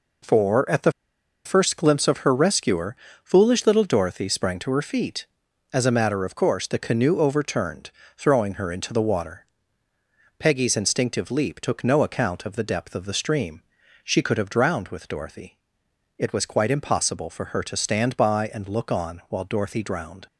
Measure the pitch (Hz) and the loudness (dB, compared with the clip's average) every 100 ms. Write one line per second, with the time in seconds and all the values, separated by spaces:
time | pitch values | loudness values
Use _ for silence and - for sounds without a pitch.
0 | _ _ - 117 98 113 - 160 165 - | _ _ 2 4 4 2 2 2 2 -2
1 | _ _ _ _ - 190 180 - 151 147 | _ _ _ _ 0 2 2 2 2 4
2 | - 139 143 127 175 - - 87 92 - | 2 2 2 2 2 2 0 -2 -2 -10
3 | - - _ 185 220 247 - 214 202 113 | -20 -20 _ 6 6 4 4 2 2 2
4 | 92 - 95 - 95 90 - 131 - 262 | 2 -2 -4 -2 -2 -4 -2 -4 -2 -4
5 | 135 - - _ _ _ _ 131 123 120 | -4 -8 -14 _ _ _ _ 0 2 2
6 | 110 101 92 - 180 95 - 123 - 117 | 2 0 -4 0 0 0 -2 -6 0 2
7 | 131 175 147 147 147 123 87 73 - _ | 2 2 2 0 -2 -4 -4 -8 -18 _
8 | - _ 151 135 101 92 92 90 - 117 | -20 _ 2 4 2 -4 -6 -6 -2 0
9 | 110 95 82 - _ _ _ _ _ _ | 0 0 -4 -14 _ _ _ _ _ _
10 | _ _ _ _ 160 127 123 - 98 - | _ _ _ _ 0 2 0 0 0 0
11 | 123 - 92 131 117 - - - 120 147 | 0 -2 -2 -2 -2 -4 -6 -2 2 2
12 | 113 - 110 90 104 104 107 90 - 95 | 2 0 -2 -2 -6 -6 -4 -4 -4 -10
13 | 95 95 - 151 87 80 _ _ _ _ | -6 -6 -2 -2 -2 -10 _ _ _ _
14 | - - - 110 98 117 139 147 95 90 | -2 0 2 0 0 2 2 0 -6 -12
15 | - 78 76 - 90 _ _ _ _ _ | -10 -10 -8 -14 -20 _ _ _ _ _
16 | _ - 120 107 - 107 107 143 - 87 | _ -6 -4 -2 0 0 2 0 0 0
17 | - 90 82 - 98 - - - - 107 | 0 -4 -10 -8 -6 -4 -4 -6 -2 0
18 | 123 - 110 107 107 113 95 107 - 101 | 0 2 2 2 -2 -6 -4 -4 -2 -4
19 | 82 87 _ 95 95 107 101 117 98 90 | -4 -10 _ -8 -4 -4 -2 -6 -6 -8
20 | 82 95 - | -8 -16 -20